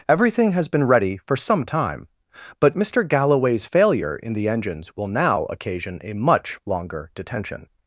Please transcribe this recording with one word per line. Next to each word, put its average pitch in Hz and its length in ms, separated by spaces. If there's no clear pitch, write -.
Everything 214 440
has 175 140
been 147 200
ready 101 300
for 135 100
some 175 260
time; 117 440
but 143 160
Mister 208 300
Galloway's 139 640
failure 131 520
in 113 180
the 104 140
engines 104 480
will 101 120
now 104 380
occasion 90 580
a 104 100
much 123 500
longer 87 520
detention. - 520